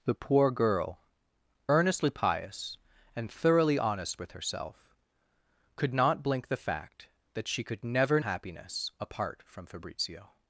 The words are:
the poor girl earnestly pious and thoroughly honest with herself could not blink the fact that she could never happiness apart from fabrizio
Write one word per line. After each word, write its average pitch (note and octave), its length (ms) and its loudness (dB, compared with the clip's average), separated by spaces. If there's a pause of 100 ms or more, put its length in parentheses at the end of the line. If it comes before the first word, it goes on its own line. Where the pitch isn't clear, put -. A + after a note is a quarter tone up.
the B2 100 2
poor C#3 360 4
girl G2+ 480 0 (680)
earnestly E3 420 4
pious F2 680 -2 (380)
and A#2 140 -6
thoroughly D#3+ 480 4
honest G2+ 400 -2
with F2 140 -10
herself - 640 -10 (800)
could C3+ 180 -2
not C3+ 300 2
blink C3+ 240 -2
the C3+ 80 0
fact - 520 -8 (260)
that A2 140 -6
she - 160 -4
could - 200 -8
never C3 360 2
happiness F#2+ 720 -6 (100)
apart - 440 -6
from F2+ 220 -16
fabrizio E2+ 640 -10 (180)